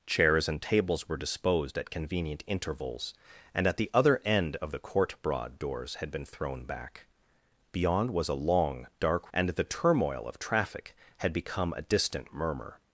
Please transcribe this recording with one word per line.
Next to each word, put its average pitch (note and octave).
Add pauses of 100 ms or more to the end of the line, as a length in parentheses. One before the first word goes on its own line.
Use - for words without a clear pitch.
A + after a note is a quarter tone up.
Chairs D#2+
and D2+
tables F2+
were D#2+
disposed D2+
at C#2+
convenient D#2+
intervals, C#2+ (400)
and F#2
at F2+
the A2
other C3+
end G2
of D2+
the D2
court -
broad B1+
doors C2
had D#2
been C#2+
thrown C2+
back; B1 (680)
beyond F2+
was E2+
a D2
long, C#2+ (120)
dark E2
and F2+
the E2+
turmoil D2+
of -
traffic - (220)
had F2+
become F2
a -
distant -
murmur. C#2 (160)